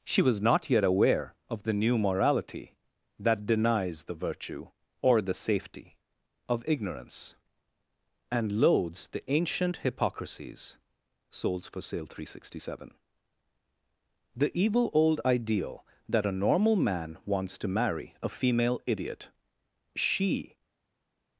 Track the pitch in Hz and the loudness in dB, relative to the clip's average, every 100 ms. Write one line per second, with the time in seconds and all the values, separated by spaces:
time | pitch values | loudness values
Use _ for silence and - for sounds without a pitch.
0 | - - 135 107 110 143 - 117 95 95 | 2 4 4 4 4 2 4 4 4 4
1 | 120 92 69 _ _ 110 113 104 110 120 | 4 4 -2 _ _ -4 0 2 2 2
2 | 101 95 123 131 - 80 58 _ _ _ | 2 2 2 2 -2 -12 -14 _ _ _
3 | _ - 107 107 104 110 117 113 92 80 | _ -2 0 0 2 2 4 2 0 -4
4 | - 82 87 78 - 73 73 _ _ _ | -8 -4 -4 -4 -8 -8 -10 _ _ _
5 | 131 117 95 90 - 104 - - - _ | 4 4 2 -2 0 0 -2 -18 -18 _
6 | _ _ _ _ - 120 131 147 101 69 | _ _ _ _ -4 -4 -2 -2 -2 -6
7 | 62 - - - _ _ _ _ _ _ | -10 -10 -12 -14 _ _ _ _ _ _
8 | _ _ _ 123 110 104 151 139 85 87 | _ _ _ -2 -2 2 4 4 0 -6
9 | - - - 147 170 - 180 175 175 - | -8 -8 -2 0 0 -2 -4 -2 -6 0
10 | 107 - 87 - 67 53 - - _ _ | -2 -2 -8 -8 -10 -8 -10 -12 _ _
11 | _ _ _ - 104 92 - 95 - 90 | _ _ _ -4 -2 -2 -6 -8 -6 -6
12 | 80 - 80 - - 80 - 78 73 _ | -8 -10 -10 -10 -12 -8 -6 -8 -12 _
13 | _ _ _ _ _ _ _ _ _ _ | _ _ _ _ _ _ _ _ _ _
14 | _ _ _ 117 139 175 208 226 240 156 | _ _ _ 0 0 2 2 2 2 4
15 | 160 156 127 127 110 107 71 64 _ _ | 4 2 2 2 2 0 -2 -8 _ _
16 | - 110 101 95 101 165 214 208 120 87 | -2 0 0 0 2 2 2 2 2 0
17 | 80 80 - 98 95 - 98 98 117 80 | -6 -10 -2 -2 -2 -4 -2 0 0 -2
18 | 64 - 107 - 127 120 120 123 - 101 | -8 -6 -6 -2 0 2 0 0 -2 -4
19 | 85 - - _ _ _ _ _ _ - | -4 -8 -14 _ _ _ _ _ _ -4
20 | - - 190 110 73 _ _ _ _ _ | -2 0 0 0 -4 _ _ _ _ _
21 | _ _ _ | _ _ _